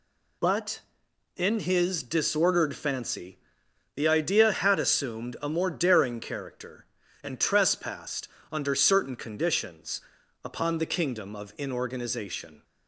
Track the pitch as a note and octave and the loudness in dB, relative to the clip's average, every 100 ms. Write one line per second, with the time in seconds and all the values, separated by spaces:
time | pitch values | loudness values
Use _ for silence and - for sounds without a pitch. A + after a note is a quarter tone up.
0 | _ _ _ _ E3+ G3+ G#3+ - _ _ | _ _ _ _ 2 2 -2 -12 _ _
1 | _ _ _ - F3+ A3+ D#3+ F3+ F3 F#3 | _ _ _ -2 0 0 2 2 2 -2
2 | B2+ E3 - D3+ F3 F3 D3+ B2+ D3 C3 | -2 0 0 2 4 4 2 0 -2 -2
3 | A#2 G2+ F2+ - _ _ _ _ _ - | -4 -8 -10 -16 _ _ _ _ _ -2
4 | D#3 D#3+ C#3+ G#3 A3 - F3+ F3 C3+ - | 2 2 4 6 6 4 2 4 2 0
5 | C3 A2+ B2 B2 D3 D#3+ F#3 C3+ F3 F3 | -2 -4 -6 -4 -2 0 0 2 6 6
6 | C3 A#2 - A2+ F2+ _ F2+ D#2+ _ _ | 4 -2 -6 -6 -8 _ -16 -16 _ _
7 | _ _ - C3 - G3+ F#3+ - A#2+ F#2 | _ _ -10 -4 2 4 2 0 -6 -8
8 | E2 - - - _ D3+ C#3+ C3+ - G3 | -10 -12 -12 -20 _ -4 0 2 4 2
9 | C#3+ B2 A#2+ G#2 E3 - G2 D#2+ - - | 2 -8 -8 -2 0 0 -6 -12 -10 -10
10 | - _ _ _ - - E3 E3 D#3+ - | -12 _ _ _ -12 -4 -2 0 -2 -2
11 | D3+ A2 G2+ G#2 G#2 - C#3+ B2 B2 B2+ | -2 -4 -8 -10 -10 -8 -4 -2 -4 -4
12 | A#2+ A2+ G2+ - E2 D2+ _ _ | -4 -6 -6 -8 -12 -20 _ _